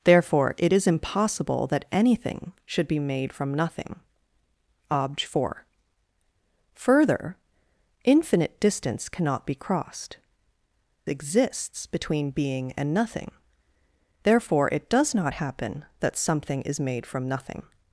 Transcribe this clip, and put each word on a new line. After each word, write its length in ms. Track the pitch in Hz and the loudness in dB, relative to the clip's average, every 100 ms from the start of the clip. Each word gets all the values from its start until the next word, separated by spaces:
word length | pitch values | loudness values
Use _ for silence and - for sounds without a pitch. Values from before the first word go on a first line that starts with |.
Therefore 520 | - 175 170 151 131 - | 8 6 6 2 2 2
it 160 | 170 | 2
is 140 | 190 190 | 4 4
impossible 800 | 165 - 190 214 - 175 127 131 | 2 -2 -2 -2 -2 -2 -2 0
that 180 | 143 - | -2 -2
anything 600 | 185 247 226 - - - _ | 2 2 2 -2 -8 -12 _
should 220 | - - 151 | -6 -4 -2
be 120 | 151 | -2
made 320 | 143 135 135 | -2 -4 -6
from 220 | - 139 | -6 -4
nothing. 460 | 143 165 - - - _ _ _ _ _ _ _ _ _ | -2 -2 -4 -12 -14 _ _ _ _ _ _ _ _ _
Obj. 340 | 143 139 143 | -2 -2 -6
Four: 420 | - 156 117 - _ _ _ _ _ _ _ _ _ _ _ | -4 -2 -2 -6 _ _ _ _ _ _ _ _ _ _ _
Further, 640 | - - 277 285 127 - - _ _ _ _ _ _ | -4 4 6 6 2 -4 -14 _ _ _ _ _ _
infinite 560 | 240 294 - 175 156 _ | 4 6 6 2 2 _
distance 500 | 208 - 135 - - | 0 2 -4 -6 -8
cannot 360 | - 156 131 | -4 -2 -2
be 80 | - | -4
crossed. 640 | 139 - 180 - - - - _ _ _ _ _ _ _ _ - | -8 -2 -4 -4 -12 -16 -18 _ _ _ _ _ _ _ _ -10
Exists 760 | 143 143 196 262 - - - | -8 0 2 2 -4 -12 -12
between 460 | - 170 - 151 143 | -8 -8 -2 -2 -2
being 400 | 135 139 131 127 | -2 -2 -4 -6
and 220 | - 143 | -4 -2
nothing. 380 | 175 233 - - _ _ _ _ _ _ _ _ _ | 0 -2 -6 -12 _ _ _ _ _ _ _ _ _
Therefore 460 | 202 233 - 151 143 | 2 2 4 2 2
it 200 | 147 _ | 0 _
does 260 | 240 294 | 2 2
not 200 | 220 147 | 0 -2
happen 540 | - 143 - 113 147 - _ | -4 -6 -6 -8 -8 -14 _
that 180 | - - | -4 -2
something 420 | - 156 147 139 | -2 -2 -2 -6
is 160 | - 143 | -4 -4
made 280 | 135 123 - | -4 -4 -6
from 200 | 135 131 | -6 -4
nothing. 360 | 131 - - - _ _ | -6 -8 -14 -16 _ _